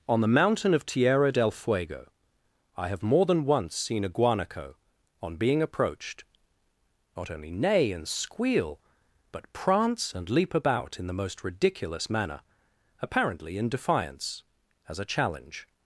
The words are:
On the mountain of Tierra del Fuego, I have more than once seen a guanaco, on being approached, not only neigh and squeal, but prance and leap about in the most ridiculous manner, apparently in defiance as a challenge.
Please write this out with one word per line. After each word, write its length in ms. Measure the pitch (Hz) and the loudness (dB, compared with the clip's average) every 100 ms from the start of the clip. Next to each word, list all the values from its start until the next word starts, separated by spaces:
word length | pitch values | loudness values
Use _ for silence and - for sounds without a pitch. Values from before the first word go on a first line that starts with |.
| - | 2
On 120 | 117 | 2
the 60 | 110 | 6
mountain 460 | 127 190 220 202 | 6 4 2 2
of 120 | 156 | 2
Tierra 460 | - 131 123 135 139 | 0 2 4 4 4
del 200 | 127 113 | 4 0
Fuego, 580 | - - 98 82 67 - _ _ _ _ _ _ | 0 -2 -2 -2 -10 -14 _ _ _ _ _ _
I 120 | - 87 | -8 -6
have 160 | 95 | -2
more 220 | 104 151 | 4 4
than 200 | 185 175 | 4 2
once 300 | 139 143 92 | 4 2 0
seen 280 | - - 110 | -6 -4 -2
a 60 | 98 | -2
guanaco, 680 | 87 120 107 87 - 71 - _ _ _ _ | 2 4 4 -2 -10 -14 -18 _ _ _ _
on 160 | 85 82 | -10 -2
being 240 | 113 151 | 0 2
approached, 640 | 156 - 107 76 - - - _ _ _ _ _ _ _ _ | 0 0 -2 -2 -14 -14 -20 _ _ _ _ _ _ _ _
not 140 | - 85 | -12 -10
only 220 | 78 78 | -10 -8
neigh 400 | 90 170 208 120 | -2 2 4 4
and 160 | 87 78 | 0 -6
squeal, 720 | - - - 254 220 82 73 _ _ _ _ _ | -6 -6 -2 0 0 0 -10 _ _ _ _ _
but 200 | 80 - | -16 -14
prance 600 | - - 196 233 233 - | -2 2 2 2 -2 -6
and 140 | 92 90 | -6 0
leap 240 | 127 - | 0 2
about 460 | 165 143 120 - - | 0 0 -2 -4 -8
in 80 | 90 | -6
the 60 | |
most 300 | 92 95 - | -4 -6 -6
ridiculous 680 | 95 90 190 185 85 82 - | -8 0 0 0 -8 -6 -2
manner, 320 | 107 92 71 _ _ _ _ _ _ | -2 -2 -8 _ _ _ _ _ _
apparently 560 | - 262 196 82 80 95 | -4 0 -2 -4 -8 -4
in 120 | 117 | -2
defiance 760 | 127 - 151 78 67 - - _ _ _ _ - | -2 0 0 0 -8 -10 -10 _ _ _ _ -12
as 100 | 82 | -8
a 60 | |
challenge. 600 | 101 - 117 76 60 - - _ | -4 -2 -2 -4 -12 -18 -18 _